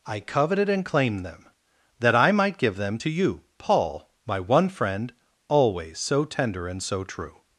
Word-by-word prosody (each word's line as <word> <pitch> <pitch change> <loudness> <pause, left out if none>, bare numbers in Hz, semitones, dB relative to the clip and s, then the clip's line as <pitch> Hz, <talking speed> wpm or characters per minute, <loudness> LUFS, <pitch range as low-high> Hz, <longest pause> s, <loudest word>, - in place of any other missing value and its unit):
I 110 -2 -6
coveted 150 - +1
and 200 -2 +1
claimed 125 - 0
them 85 -2 -16 0.5
that 120 0 +5
I 150 +10 +7
might 200 -1 +2
give 95 - 0
them 100 +2 -4
to 155 - -3
you, 180 +3 -1
Paul, - - 0 0.2
my 95 -2 -3
one 160 - +3
friend, 115 - -4 0.4
always, 95 - +1
so 140 +1 +1
tender 110 -12 -4
and 90 +1 -8
so 95 0 -4
true." - - -12
120 Hz, 175 wpm, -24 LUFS, 95-160 Hz, 0.5 s, I